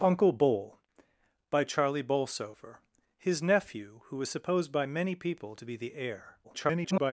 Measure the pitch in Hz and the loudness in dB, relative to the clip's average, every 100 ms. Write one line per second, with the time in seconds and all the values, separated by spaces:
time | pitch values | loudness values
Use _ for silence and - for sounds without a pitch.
0 | 190 180 196 117 143 107 104 - _ - | 4 6 4 6 4 4 -4 -18 _ -20
1 | _ _ _ _ _ 143 135 - 143 143 | _ _ _ _ _ 0 2 2 2 0
2 | 127 139 131 - 107 107 117 117 _ _ | 0 0 0 -6 -10 -10 -18 -20 _ _
3 | _ _ 190 160 170 202 - 110 101 110 | _ _ -2 0 4 4 2 -12 -12 -18
4 | - 135 135 151 - 180 151 147 139 151 | -10 -6 -4 -6 0 0 0 -2 -2 -2
5 | 185 180 175 170 104 107 120 117 117 151 | -4 -4 -6 -6 -10 -12 -12 -8 -10 -6
6 | 127 101 - - - - 151 170 170 185 | -8 -8 -14 -20 -16 -2 0 0 0 0
7 | 139 | 2